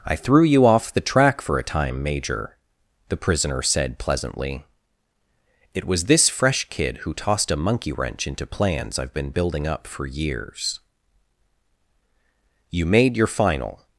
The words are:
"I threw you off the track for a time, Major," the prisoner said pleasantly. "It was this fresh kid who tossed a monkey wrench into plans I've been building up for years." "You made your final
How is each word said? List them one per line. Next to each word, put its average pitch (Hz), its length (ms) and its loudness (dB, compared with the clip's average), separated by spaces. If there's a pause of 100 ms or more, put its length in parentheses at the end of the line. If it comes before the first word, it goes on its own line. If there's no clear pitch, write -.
"I 78 100 -2
threw 143 280 4
you 143 220 6
off 113 280 4
the - 80 2
track 135 400 2
for 69 180 -2
a - 100 -6
time, 67 320 -2
Major," 69 560 -4 (520)
the 95 80 -2
prisoner 73 440 0
said 65 380 -2
pleasantly. 67 680 -4 (1080)
"It 92 100 -6
was 90 200 0
this 156 220 6
fresh - 420 0
kid 64 300 -4
who 82 140 -6
tossed - 400 -2
a 78 40 2
monkey 87 360 -2
wrench 64 340 -6
into 69 200 -6
plans 73 520 -2
I've 65 160 -8
been 71 160 -4
building 78 380 -2
up - 180 -6
for - 200 -8
years." 67 760 -6 (1900)
"You 87 160 0
made 117 300 4
your 110 120 4
final 69 560 -2 (140)